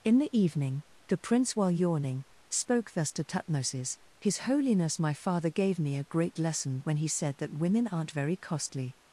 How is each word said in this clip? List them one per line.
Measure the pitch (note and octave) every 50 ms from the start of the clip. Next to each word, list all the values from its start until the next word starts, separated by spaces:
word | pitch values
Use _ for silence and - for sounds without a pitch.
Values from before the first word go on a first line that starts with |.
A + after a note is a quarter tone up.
| _
In | A3+ A3+
the | C4 D4+ - -
evening | A3+ F#3+ D#3+ - D3 C#3 C3 C3 C#3+ - - - - - -
the | G3
prince, | E3+ - - A#3 B3 C4 - -
while | G#3+ G3 F#3
yawning, | F3 E3+ F3+ F3 E3 D3+ C#3+ C3 B2+ C3+ C3+ - - - - -
spoke | - - - - B3 A#3+ A3+ -
thus | - F3 D3+ - -
to | - D3
Tutmosis, | - - F#3 - - D#3 C#3 B2+ - - C3 B2+ - - - - - - -
"His | - G#3 - -
holiness | - A#3 C4+ D4 C#4 C4 A3 F#3 E3 D#3 -
my | - D#3+ D3+ D3
father | - - G3 F3 F3 D#3 E3
gave | D#3 - F#3+ G3 F#3
me | E3+ D3+ C#3+ C#3
a | C#3 C#3+
great | _ - E3 E3+ F3 - -
lesson | D#3+ E3 D#3 - - C#3 C3 C3 C3+
when | D#3+ D3+
he | D3 D#3
said | D3+ - - E3 D3 C#3
that | - D#3 - -
women | D3 E3 F3 G3+ A#3 A#3+
aren't | G#3+ F3+ E3 D#3
very | - - D3 C#3 D3 F#3
costly." | - - - E3 C#3+ - - - C3+ B2+ B2+ - _ _ _